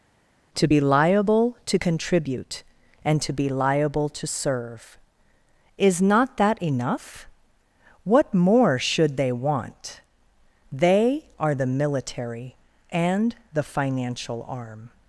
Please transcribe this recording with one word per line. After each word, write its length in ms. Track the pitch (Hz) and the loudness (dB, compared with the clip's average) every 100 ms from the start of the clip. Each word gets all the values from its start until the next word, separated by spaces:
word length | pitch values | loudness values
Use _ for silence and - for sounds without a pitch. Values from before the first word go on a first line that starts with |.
| _ _ _ _ _ - | _ _ _ _ _ -2
To 120 | |
be 160 | 151 151 | 2 4
liable 760 | 139 139 160 202 208 214 233 - - | 4 4 4 2 2 2 2 -2 -4
to 100 | |
contribute, 880 | 185 180 160 - 180 135 123 - - - _ _ _ | -2 0 -2 0 0 0 -8 -10 -16 -18 _ _ _
and 160 | 147 151 | 0 0
to 120 | - | 0
be 160 | 139 139 | -4 -2
liable 600 | 131 131 143 151 151 147 | 0 0 2 0 0 -4
to 180 | - 156 | -6 -10
serve; 720 | - 151 127 117 113 - - _ _ _ _ _ _ _ - | -6 -4 -4 -6 -16 -20 -20 _ _ _ _ _ _ _ 2
is 240 | 196 175 | 2 4
not 340 | 196 208 254 - | 4 4 2 2
that 240 | 202 220 | 0 0
enough? 680 | 170 127 123 - - - - _ _ _ _ _ _ _ | -2 -2 -2 -4 -8 -20 -20 _ _ _ _ _ _ _
What 320 | 175 226 208 | 2 2 4
more 420 | 185 180 233 220 127 | 2 4 6 4 2
should 400 | - - 156 135 | -2 0 0 0
they 160 | 135 | -2
want? 680 | 123 139 139 113 - - - _ _ _ _ _ _ _ | -2 -2 -4 -6 -16 -20 -20 _ _ _ _ _ _ _
They 540 | 135 175 196 233 294 - _ | 0 2 4 2 -2 -8 _
are 160 | 156 | -2
the 120 | 135 127 | 0 -2
military 920 | 131 147 139 - - 120 117 127 _ _ _ _ | 0 -2 -2 -6 -10 -10 -10 -14 _ _ _ _
and 420 | 175 170 196 226 - _ | -2 0 0 -2 -4 _
the 80 | 151 | -6
financial 840 | 139 - 139 131 123 120 - 117 117 | -4 -4 -2 -2 -4 -8 -10 -10 -10
arm. 440 | 127 113 110 117 _ | -14 -14 -18 -20 _